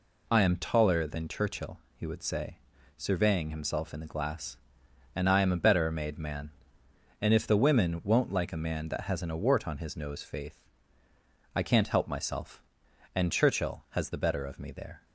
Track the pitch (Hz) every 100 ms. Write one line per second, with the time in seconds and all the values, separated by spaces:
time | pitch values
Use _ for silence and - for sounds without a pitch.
0 | _ _ _ 117 95 87 - 117 107 85
1 | 78 - 82 - 104 - - - _ _
2 | 82 82 - 76 76 - _ _ - _
3 | - 90 107 95 78 78 76 76 78 80
4 | 78 78 73 78 - - _ _ _ -
5 | - 90 92 95 95 87 107 90 82 80
6 | 76 76 76 73 73 - _ _ _ _
7 | _ _ 107 110 - 104 135 139 87 85
8 | 98 117 117 92 87 82 80 80 78 -
9 | - 90 85 82 113 131 - 73 78 -
10 | 73 73 - 76 69 - _ _ _ _
11 | _ _ _ _ _ 92 90 117 104 101
12 | - 71 - 71 76 - _ _ _ _
13 | - - 87 - 143 - 76 - _ -
14 | 85 76 82 78 69 - 71 71 - 80
15 | _